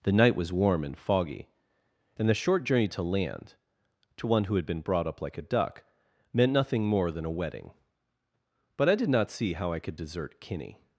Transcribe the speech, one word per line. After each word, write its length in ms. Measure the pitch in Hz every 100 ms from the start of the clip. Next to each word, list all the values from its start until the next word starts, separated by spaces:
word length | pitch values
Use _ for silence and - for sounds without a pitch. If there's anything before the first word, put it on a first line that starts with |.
The 80 | -
night 240 | 101 120
was 160 | - 82
warm 320 | 90 101 85
and 140 | 71 69
foggy, 520 | - 98 82 55 - _ _ _ _ _ _ -
and 100 | 110
the 60 |
short 300 | 110 - 185
journey 240 | 127 127 104
to 140 | -
land, 520 | 87 98 82 50 - _ _ _ _ _ _ -
to 100 | 117
one 180 | 113
who 100 | 101
had 100 | 101
been 160 | 78 85
brought 260 | 78 90 80
up 140 | -
like 160 | 73 -
a 60 |
duck, 400 | 76 120 82 - _ _ _ _ _
meant 180 | 120 127
nothing 340 | 139 135 120
more 260 | 107 101 87
than 140 | 80
a 60 | 80
wetting. 420 | 82 82 - 50 _ _ _ _ _ _ _ _ _ _ -
But 120 | 147
I 60 |
did 140 | 214 208
not 200 | 127 104
see 240 | - 107
how 180 | 80 90
I 80 | 82
could 180 | - 78
desert 440 | 78 85 73 _
Kinney. 420 | - 82 65 - _